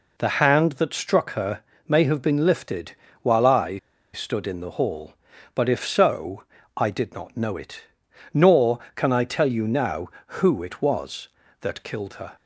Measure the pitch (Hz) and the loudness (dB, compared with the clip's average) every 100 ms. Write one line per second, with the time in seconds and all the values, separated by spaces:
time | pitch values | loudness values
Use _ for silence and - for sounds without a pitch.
0 | _ _ 113 - 143 147 160 135 160 - | _ _ -4 2 4 4 2 0 -4 -4
1 | - 190 - - 98 104 _ _ - 151 | 0 0 0 -6 -4 -6 _ _ 0 2
2 | 143 147 151 147 165 170 - 90 78 - | 2 0 0 2 2 0 -4 -8 -8 -20
3 | _ _ 123 113 123 127 85 98 _ _ | _ _ 0 4 4 4 0 -8 _ _
4 | _ - - 110 98 90 87 - 120 78 | _ -16 -6 -4 -4 -8 -8 -2 -2 -4
5 | 78 _ _ - - - 123 120 - - | -12 _ _ -20 -10 -2 0 0 -2 2
6 | 180 95 82 95 _ _ _ - 113 95 | 2 2 -8 -12 _ _ _ -4 -2 -2
7 | 110 - 85 - 110 90 69 - - _ | -6 -8 -10 -6 -6 -6 -12 -18 -20 _
8 | _ - - 143 180 160 120 120 - - | _ -20 -4 4 6 6 4 -2 -8 -4
9 | 143 123 123 - 147 113 110 135 117 78 | 0 0 0 0 0 0 -2 -2 -2 -6
10 | 90 - _ - 185 104 87 - 147 101 | -10 -16 _ 0 0 0 -6 -4 -2 -2
11 | 69 - - _ _ _ - - - 113 | -6 -14 -18 _ _ _ -10 -8 -10 -10
12 | 98 - 92 - | -10 -12 -16 -16